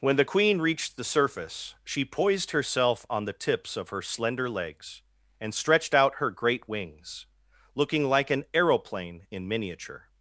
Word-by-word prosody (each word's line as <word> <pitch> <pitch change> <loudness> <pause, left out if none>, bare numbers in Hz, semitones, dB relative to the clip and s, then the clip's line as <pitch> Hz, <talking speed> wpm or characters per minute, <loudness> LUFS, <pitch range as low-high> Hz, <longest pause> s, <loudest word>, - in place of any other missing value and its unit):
When 135 0 +3
the 140 0 +5
queen 200 +1 +3
reached 165 -1 0
the - - -8
surface - - -1
she 140 -2 -2
poised 195 +6 0
herself 125 -6 +1
on 105 0 -2
the 100 - -5
tips - - -3
of - - -7
her - - -6
slender 125 +2 -2
legs 115 - -8 0.4
and 110 -1 -6
stretched 160 +4 +3
out 135 0 +5
her - - +1
great 120 -2 -1
wings, 90 -6 -9 0.5
looking 145 +2 +1
like 135 0 +3
an 140 +1 0
aeroplane 90 - +1
in 95 0 -9
miniature. 105 -6 -6
130 Hz, 165 wpm, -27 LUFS, 105-150 Hz, 0.5 s, the